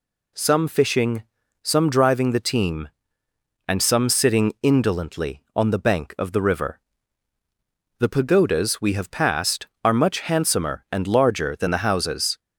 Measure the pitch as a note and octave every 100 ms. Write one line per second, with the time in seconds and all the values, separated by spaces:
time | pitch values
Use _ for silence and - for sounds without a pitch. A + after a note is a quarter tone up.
0 | _ _ _ - - D3+ D#3+ - C#3 C3
1 | A#2 A2+ - _ _ _ - D3+ D#3+ C3
2 | C3 B2+ B2+ A#2+ - B2 F#2 D#2 D2+ _
3 | _ _ _ _ _ _ - F#2+ - A#2+
4 | B2 - C3 A2 G#2+ - C#3+ C3+ A2+ F2
5 | D#2+ - D2+ C#2 _ - A2 G2+ A#2+ F2+
6 | D2+ - F#2+ G2+ G2 E2+ C#2+ - _ _
7 | _ _ _ _ _ _ _ _ _ _
8 | A#2+ C#3 C3 G3 D#3 D#2+ G#2+ - G#2+ G2+
9 | F#2 - D3+ D#2 F2+ - - _ A2+ A2+
10 | E3+ - - D#3+ D#3+ G2 D#2 C2+ _ G2
11 | F#2 A#2 C3+ G2+ D2 D2 F2+ F2 A2 F#2+
12 | E2 - - - _